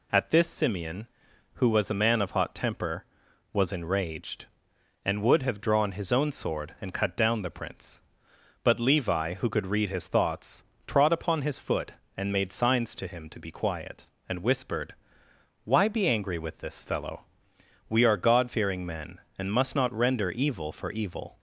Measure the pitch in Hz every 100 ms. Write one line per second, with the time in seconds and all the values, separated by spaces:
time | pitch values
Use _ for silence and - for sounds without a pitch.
0 | _ 101 - 160 170 - 135 92 80 90
1 | 113 _ _ _ _ - 120 107 101 101
2 | 110 117 98 101 90 - 120 104 85 82
3 | _ _ _ _ _ 104 95 90 82 98
4 | 85 80 - - - _ _ _ _ _
5 | - 101 107 151 131 104 110 107 104 92
6 | 98 127 151 - 87 78 76 - 95 -
7 | 98 - 113 117 92 - 78 - - -
8 | _ _ _ _ _ _ - 110 120 151
9 | 107 82 80 92 120 110 95 107 101 92
10 | - 113 87 80 - - _ _ - 143
11 | 151 165 - 160 139 - - 101 73 -
12 | _ - 101 101 95 - 120 127 117 -
13 | 92 85 80 - 87 - 104 87 82 -
14 | - _ - 90 98 131 - 82 73 -
15 | _ _ _ _ _ _ - 135 214 208
16 | 180 113 98 85 80 - 80 - - 78
17 | 76 80 _ _ _ _ _ _ _ 110
18 | 117 104 117 120 123 117 101 92 87 80
19 | - - _ - 95 110 135 143 127 110
20 | 123 123 95 107 147 104 76 - 92 101
21 | 101 80 - -